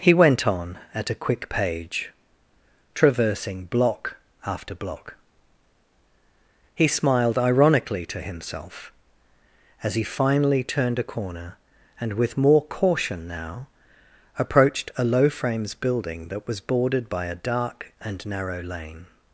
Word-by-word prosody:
He 175 Hz, -2 st, +8 dB
went 145 Hz, -8 st, +7 dB
on 90 Hz, -3 st, -2 dB, 0.2 s
at -, -, -3 dB
a -, -, -3 dB
quick -, -, -3 dB
page, 85 Hz, 0 st, -3 dB, 0.9 s
traversing 110 Hz, -, +2 dB
block 120 Hz, +7 st, 0 dB, 0.3 s
after -, -, -6 dB
block. -, -, -10 dB, 1.6 s
He 160 Hz, -, +4 dB
smiled 125 Hz, -5 st, +2 dB
ironically 125 Hz, -, +4 dB
to -, -, -7 dB
himself, 85 Hz, -4 st, -10 dB, 0.9 s
as -, -, -2 dB
he 115 Hz, -, 0 dB
finally 140 Hz, +3 st, +2 dB
turned 125 Hz, -2 st, -1 dB
a 125 Hz, -, 0 dB
corner, 85 Hz, -7 st, -9 dB, 0.4 s
and 115 Hz, -3 st, -4 dB
with 115 Hz, +2 st, 0 dB
more 145 Hz, +2 st, +6 dB
caution 150 Hz, -, -1 dB
now, 85 Hz, -, -10 dB, 0.7 s
approached 135 Hz, 0 st, +4 dB
a 125 Hz, -, +1 dB
low 125 Hz, +4 st, +5 dB
frames 115 Hz, -7 st, -4 dB
building 85 Hz, -10 st, -3 dB
that 105 Hz, +2 st, -8 dB
was 115 Hz, -5 st, -5 dB
bordered 125 Hz, +1 st, 0 dB
by 90 Hz, -3 st, -4 dB
a 85 Hz, -, -5 dB
dark 120 Hz, +5 st, -4 dB
and 100 Hz, -5 st, -8 dB
narrow 95 Hz, -3 st, -5 dB
lane. 85 Hz, -2 st, -10 dB
115 Hz, 125 wpm, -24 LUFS, 90-130 Hz, 1.6 s, He